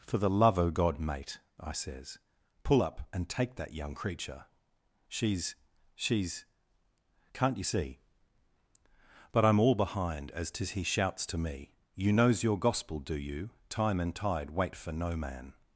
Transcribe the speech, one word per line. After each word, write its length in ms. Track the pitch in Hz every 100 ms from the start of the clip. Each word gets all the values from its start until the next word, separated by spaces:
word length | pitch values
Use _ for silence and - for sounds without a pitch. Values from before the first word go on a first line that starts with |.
'For 160 | - 104
the 120 | 98
love 300 | 98 113 90
o' 120 | 87
God, 280 | 80 87 73
mate,' 400 | 78 71 69 - _ -
I 120 | 76
says, 480 | 73 - 65 65 - _ _ _ _
'pull 180 | - 139
up 260 | 85 - -
and 160 | 92 85
take 260 | - 123
that 180 | - 78
young 220 | 76 73
creature! 500 | 71 101 85 - 67 - _ _ _ _ _ _
She's... 480 | - 110 92 - - _ _ _
she's... 500 | - - 113 90 - - _ _ _ _ _ _ _ _
can't 240 | - 131 98
you 60 |
see!' 380 | - 104 69 62 _ _ _ _ _ _ _ _ _ _ _ - -
'But 120 | 113
I'm 140 | 110 104
all 160 | 120
behind 560 | 110 98 101 87 78 71
as 200 | 82 87
'tis' 200 | - 92
he 120 | 98
shouts 440 | 87 - 95 - -
to 100 | 85
me 380 | 82 69 73 _ _
'You 180 | - 98
knows 320 | 107 120 107
your 140 | 113 101
gospel, 420 | 117 - - 78
do 160 | 69 78
you: 320 | 71 71 107 _ _
time 300 | - 107 92
and 160 | 87
tide 360 | - 104 82 71
wait 240 | 82 90
for 180 | - -
no 240 | 80 85 85
man?' 360 | 71 65 65 - _